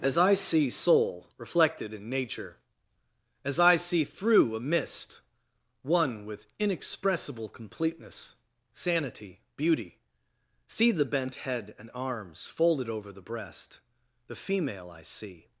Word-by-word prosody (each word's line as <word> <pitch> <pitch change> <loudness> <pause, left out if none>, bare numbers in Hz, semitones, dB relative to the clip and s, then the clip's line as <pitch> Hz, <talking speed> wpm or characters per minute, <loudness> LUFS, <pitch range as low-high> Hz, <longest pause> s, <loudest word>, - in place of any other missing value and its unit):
As 135 +4 +2
I 185 +3 +6
see 160 -8 +5
soul 90 -5 +3
reflected 155 -2 0
in 105 +1 -11
Nature, 130 -2 -4 0.9
As 140 +3 +1
I 175 0 +8
see 175 -1 +2
through 195 - +3
a - - -4
mist, 150 +6 -2 0.6
One 135 -9 0
with 105 -1 -11
inexpressible 180 - +1
completeness, 160 +11 -6 0.4
sanity, 125 - -3 0.2
beauty, 160 +2 -1 0.7
See 235 +1 +5
the 150 -8 +1
bent 130 -1 -3
head 120 -5 -6
and 115 +2 -16
arms 125 -9 -6
folded 160 -7 +1
over 105 -2 -7
the 95 0 -16
breast, 115 +4 -8 0.5
the 120 - -11
Female 135 - -4
I 80 -2 -16
see. 90 0 -7
130 Hz, 125 wpm, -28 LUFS, 110-170 Hz, 0.9 s, I